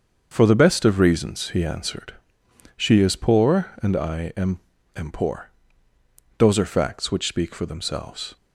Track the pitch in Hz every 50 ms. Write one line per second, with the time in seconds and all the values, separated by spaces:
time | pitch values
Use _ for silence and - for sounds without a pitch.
0 | _ _ _ _ _ _ - - 117 107 110 110 143 180 - - - 113 95 92
1 | 95 87 82 78 71 55 - - - - - 92 85 78 - - - - - -
2 | - - - - _ _ _ _ _ _ _ _ _ - _ - - - 226 208
3 | 196 190 - - - - 113 107 110 131 175 190 175 - - - - 98 95 82
4 | 76 80 80 80 85 82 - - 92 95 90 - _ _ _ _ _ _ _ -
5 | 82 73 - - 98 78 53 - - _ _ _ _ _ _ _ _ _ _ _
6 | _ _ _ _ _ _ _ _ 117 107 98 107 90 - - 92 76 65 - -
7 | - - 101 92 - - - 90 85 - - - 90 - 76 85 - - 76 -
8 | - - - - - - - _ _ _